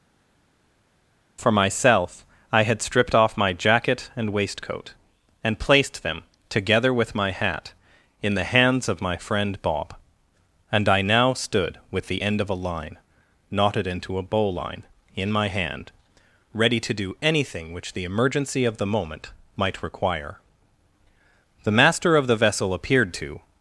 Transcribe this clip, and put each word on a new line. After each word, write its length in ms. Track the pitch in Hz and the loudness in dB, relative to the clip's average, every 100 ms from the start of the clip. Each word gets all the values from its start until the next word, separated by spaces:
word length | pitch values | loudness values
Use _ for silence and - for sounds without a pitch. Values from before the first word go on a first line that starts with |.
| _ _ _ _ _ _ _ _ _ _ _ _ _ - | _ _ _ _ _ _ _ _ _ _ _ _ _ -2
For 120 | 123 | 2
myself, 720 | 104 98 - 131 107 90 - _ _ _ | 4 2 4 4 4 2 -10 _ _ _
I 120 | 113 | 2
had 180 | 110 110 | 2 0
stripped 340 | - 123 - 117 | 0 0 4 4
off 220 | 110 - | 4 2
my 160 | 98 | 0
jacket 560 | 90 107 117 - 123 - | 2 4 4 2 -2 -6
and 200 | - 107 | -6 -4
waistcoat, 600 | 101 98 - - - - - _ _ _ _ | -2 -4 -6 -10 -10 -12 -20 _ _ _ _
and 160 | 110 107 | -4 -4
placed 460 | - 139 131 - | 4 4 4 -6
them, 200 | - 80 - _ _ | -8 -8 -12 _ _
together 440 | 113 98 110 127 | -4 2 4 4
with 220 | 123 110 107 | 2 0 -2
my 160 | 98 | -2
hat, 400 | 92 104 78 - _ _ _ _ _ | -2 -4 -4 -10 _ _ _ _ _
in 120 | 104 | -2
the 100 | 98 | -2
hands 460 | 85 123 127 127 117 | 2 4 4 2 -2
of 100 | 95 | -4
my 160 | 92 87 | -4 -6
friend 420 | - 104 101 95 | -4 -2 -2 -2
Bob; 340 | 90 76 82 - _ _ _ _ _ _ _ | -4 -4 -8 -16 _ _ _ _ _ _ _
and 200 | 107 101 | 0 4
I 120 | 98 | 2
now 300 | 98 117 127 | 4 4 2
stood 460 | 127 - 107 85 - _ | 0 -2 -2 -2 -6 _
with 160 | 95 - | -8 -4
the 160 | 92 | -4
end 200 | 101 104 | -2 -2
of 80 | 98 | -2
a 60 | |
line, 420 | 92 90 82 78 - _ _ _ _ _ | -4 -4 -6 -10 -16 _ _ _ _ _
knotted 360 | 101 101 110 90 | 0 0 0 -4
into 300 | 90 - 95 | -6 -6 -8
a 60 | |
bowline, 600 | 92 110 101 87 69 98 - _ _ | -2 0 0 -2 -8 -10 -16 _ _
in 160 | - 98 | -6 -2
my 180 | 107 104 | 0 0
hand, 440 | 98 80 64 - _ _ _ _ _ _ | -2 -4 -6 -14 _ _ _ _ _ _
ready 260 | 107 113 117 | 0 0 0
to 140 | - | -2
do 200 | 107 95 - | -6 -6 -4
anything 540 | 156 160 135 - 80 | -2 0 -4 -8 -10
which 180 | 87 - | -12 -10
the 120 | 95 | -8
emergency 600 | 90 101 131 147 139 139 | -4 0 0 0 -4 -2
of 140 | 120 110 | -2 -2
the 80 | 98 | -2
moment 460 | 110 80 78 - - _ - | -2 -4 -10 -14 -20 _ -4
might 260 | 95 - | -4 -4
require. 580 | 85 - 95 82 73 - _ _ _ _ _ _ _ _ _ _ _ _ | -10 -4 -2 -2 -8 -16 _ _ _ _ _ _ _ _ _ _ _ _
The 120 | - 107 | 0 4
master 400 | 147 165 180 156 | 4 4 4 4
of 100 | 127 | 4
the 80 | 110 | 4
vessel 360 | 110 - 98 | 4 2 -4
appeared 400 | 90 - 135 101 | -4 2 2 2
to 280 | - 71 69 _ _ | -4 -10 -12 _ _